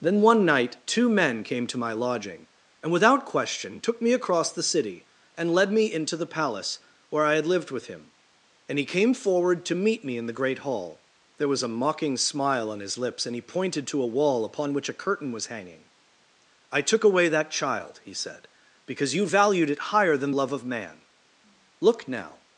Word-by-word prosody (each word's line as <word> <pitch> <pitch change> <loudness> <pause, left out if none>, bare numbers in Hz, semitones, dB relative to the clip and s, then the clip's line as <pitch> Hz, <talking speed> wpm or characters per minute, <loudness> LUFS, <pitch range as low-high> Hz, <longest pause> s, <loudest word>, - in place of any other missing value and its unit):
"Then 185 +6 +3
one 225 -1 +8
night 125 -7 +3
two 240 +2 +3
men 160 - +3
came 120 +3 -4
to 125 - -6
my 115 -2 -3
lodging 115 -3 -5 0.4
and 155 - -3
without 225 +10 +6
question - - -3
took 230 0 -3
me 235 0 +3
across 175 -9 +1
the 170 0 -6
city - - -1 0.3
and 170 0 -1
led 195 +3 +4
me 220 0 +2
into 160 +1 -3
the 170 - -4
palace 155 -2 -3 0.3
where 150 - +1
I 150 0 +4
had 155 0 +1
lived 180 0 0
with - - -8
him. - - -16 0.6
And 145 - -2
he 140 - 0
came 210 - +3
forward 180 -7 +1
to 170 - -1
meet 215 +5 0
me 130 -3 -5
in 115 - -6
the 115 - -6
great 130 +1 -2
hall. - - -7 0.3
There 145 - 0
was 135 -2 +1
a 125 - -3
mocking 140 +4 -2
smile 135 -4 0
on 105 - -10
his 100 +1 -6
lips 125 +1 -3
and 120 - -6
he 120 - -7
pointed 175 -1 -4
to 145 - -1
a 120 -2 -2
wall 135 -2 +2
upon 145 +6 -5
which 140 - -3
a - - -9
curtain 170 -9 -3
was 110 -2 -6
hanging. 90 -9 -14 0.9
"'I 145 - +2
took 220 +10 +2
away 185 -5 +6
that 155 0 0
child,' - - -3
he - - -17
said, - - -8 0.4
'because 140 -2 -2
you 200 +5 +1
valued 195 -4 +4
it 145 - -3
higher 200 -8 +5
than 140 +1 -3
love 135 0 -1
of 135 -3 -5
man. 110 -10 -7 0.8
Look - - +3
now.' - - -9
150 Hz, 205 wpm, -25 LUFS, 125-185 Hz, 0.9 s, one